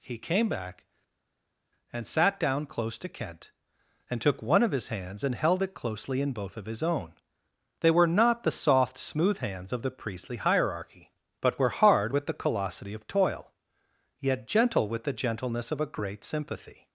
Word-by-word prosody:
He 120 Hz, -2 st, -7 dB
came 195 Hz, -, +1 dB
back, 90 Hz, 0 st, -6 dB, 1.1 s
and 120 Hz, -3 st, -6 dB
sat 195 Hz, +5 st, +3 dB
down 145 Hz, +2 st, 0 dB
close 115 Hz, -3 st, -5 dB
to 180 Hz, -, -7 dB
Kent, 85 Hz, -, -10 dB, 0.6 s
and 120 Hz, -2 st, -2 dB
took 140 Hz, -2 st, +2 dB
one 145 Hz, -, +5 dB
of 230 Hz, -, +2 dB
his 135 Hz, -, -2 dB
hands 100 Hz, 0 st, -6 dB
and 130 Hz, -3 st, 0 dB
held 180 Hz, +7 st, +2 dB
it 190 Hz, 0 st, -2 dB
closely 120 Hz, -, -4 dB
in 140 Hz, -2 st, -1 dB
both 100 Hz, 0 st, -7 dB
of 105 Hz, -, -11 dB
his 110 Hz, +4 st, -6 dB
own. 155 Hz, -, -1 dB, 0.7 s
They 165 Hz, -, +6 dB
were 175 Hz, +1 st, +6 dB
not 230 Hz, +7 st, +4 dB
the -, -, +1 dB
soft, 130 Hz, -3 st, +3 dB
smooth 180 Hz, +6 st, +1 dB
hands 95 Hz, -5 st, -6 dB
of 125 Hz, -, -2 dB
the 130 Hz, +1 st, -5 dB
priestly 95 Hz, -5 st, -7 dB
hierarchy, -, -, 0 dB, 0.3 s
but -, -, +1 dB
were -, -, +1 dB
hard 105 Hz, +5 st, +6 dB
with 145 Hz, 0 st, 0 dB
the -, -, -5 dB
callosity 100 Hz, 0 st, -2 dB
of 110 Hz, 0 st, -11 dB
toil, 195 Hz, -1 st, 0 dB, 0.7 s
yet 130 Hz, -3 st, -2 dB
gentle 225 Hz, -, +3 dB
with 115 Hz, +1 st, -5 dB
the 140 Hz, -, -1 dB
gentleness 120 Hz, -1 st, -3 dB
of 155 Hz, -1 st, -3 dB
a 155 Hz, -, -2 dB
great 100 Hz, 0 st, -6 dB
sympathy. 150 Hz, -1 st, -5 dB
130 Hz, 185 wpm, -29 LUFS, 110-160 Hz, 1.1 s, They